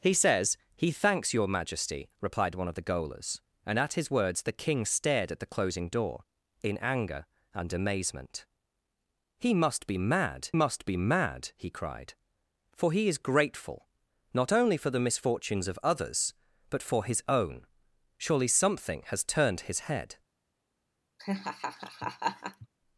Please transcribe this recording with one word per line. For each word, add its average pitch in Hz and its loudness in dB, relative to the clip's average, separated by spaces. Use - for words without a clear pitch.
He 185 4
says, 104 4
'he 170 2
thanks 202 0
your 110 4
majesty,' 82 -4
replied 95 0
one 90 -2
of 85 -6
the 92 -6
gaolers. 82 -4
And 107 0
at 139 0
his 165 -2
words, 98 2
the - -2
king 135 -2
stared 123 0
at - -6
the - -10
closing 92 -2
door, 92 -2
in 104 0
anger 107 -2
and 87 -4
amazement. 90 -2
'He 240 2
must 165 4
be 95 0
mad 107 0
must 156 2
be 90 0
mad,' 95 0
he 90 -8
cried, 65 -8
'for 170 2
he 208 2
is 160 0
grateful, - 0
not 127 2
only 220 4
for 143 -2
the 127 2
misfortunes 117 0
of 95 -6
others, 139 -2
but - -2
for 113 0
his 113 -2
own; 92 0
surely 135 2
something - 0
has - -2
turned 117 2
his - -6
head!' 110 -6